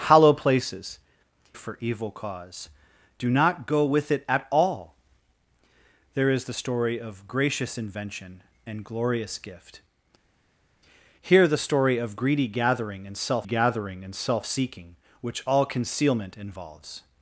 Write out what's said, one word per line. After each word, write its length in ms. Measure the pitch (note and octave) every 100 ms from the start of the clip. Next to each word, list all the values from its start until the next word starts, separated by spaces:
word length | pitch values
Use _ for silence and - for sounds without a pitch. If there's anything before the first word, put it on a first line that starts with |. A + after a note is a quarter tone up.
Hollow 280 | - D#3+ D3+
places, 640 | C#3+ C#3+ C3 - F#2+ - - _ _ _ _ _
for 280 | - - -
evil 320 | A#2 A2 A2
cause, 560 | - G#2 F#2 F2+ - - - _ _ _ _
do 120 | B2
not 360 | C3 D#3+ F3 -
go 200 | D3+ D3
with 260 | D3 C#3+
it 100 | C#3 -
at 180 | C#3 -
all! 440 | D3 F#3 A#2+ E2+ _ _ _ _ _ _ _ _ _ _ _ _
There 160 | - C3+
is 140 | C3
the 80 | B2+
story 480 | A#2+ - B2 A#2 A#2
of 260 | A#2 G2 G2+
gracious 520 | B2+ C#3+ - A#2+ -
invention 640 | G#2+ G#2 G#2 - F#2 F#2 _ _ -
and 180 | G#2+
glorious 540 | G2 A2+ A#2+ A#2 G#2 -
gift; 420 | G2+ F2 - - _ _ _ _ _ _ _ _ _ _ _ _ _ _
here 280 | - F#3 E3+
the 100 | C#3
story 400 | - C#3+ C3 B2
of 180 | A#2 G2+
greedy 300 | B2+ C#3+ B2
gathering 580 | A2 A#2+ A#2+ G#2+ G2
and 140 | G2 G2
self 300 | - B2
gathering 600 | G2 A2+ A#2+ A2 G2+ F#2
and 140 | F#2+ F#2+
self 320 | - A2+ -
seeking, 500 | - B2+ - E2+ E2+ _ _
which 240 | A#2+ - -
all 200 | C#3 C3+
concealment 720 | B2 A2+ - D3 A#2+ F#2 G#2
involves!" 640 | G2+ F#2 E2 D2+ - - _ _